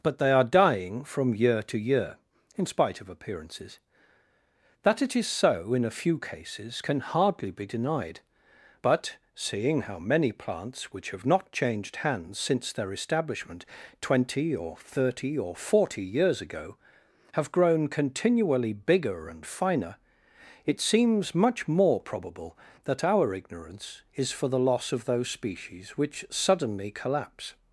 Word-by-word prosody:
But 155 -3 0
they 135 -2 +4
are 130 -1 +8
dying 125 - +4
from 135 -5 -1
year 115 0 +4
to 110 - -5
year, 120 +6 0 0.4
in - - 0
spite - - 0
of - - -17
appearances. - - -12 1.0
That 215 +4 +4
it 260 -2 0
is 235 -4 +2
so 110 +9 +2
in 125 -2 +2
a 115 0 -5
few 170 -2 +1
cases 115 -4 -9
can 140 - -1
hardly 165 - +1
be 100 +3 -10
denied; 130 +8 -4 0.6
but, - - +2 0.2
seeing 135 +8 -1
how 100 -3 -9
many 130 - +2
plants 120 +6 -9
which 95 -1 -9
have 95 - -11
not 190 +1 +3
changed 115 -8 -2
hands 95 +6 -3
since 130 -1 -1
their 100 -4 -5
establishment, 155 - -4 0.4
twenty 135 +4 +1
or 80 -1 -6
thirty 130 +2 -2
or 90 -1 -4
forty 185 - +2
years 95 - +1
ago, - - -11 0.6
have 155 -3 -2
grown 165 -4 +4
continually 140 - +1
bigger 100 - +1
and 80 -2 -16
finer, - - -1 0.7
it 150 - +1
seems 220 -4 +3
much 230 +5 +2
more 180 +5 +4
probable - - -10 0.2
that - - -3
our - - +4
ignorance 90 +1 -12
is 130 -2 -1
for 140 - -2
the 130 0 +1
loss 125 0 +1
of 130 -4 -2
those 125 -1 -1
species 90 +3 -8
which 145 0 -3
suddenly 110 - +1
collapse. 135 +6 -5
130 Hz, 145 wpm, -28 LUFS, 105-155 Hz, 1.0 s, are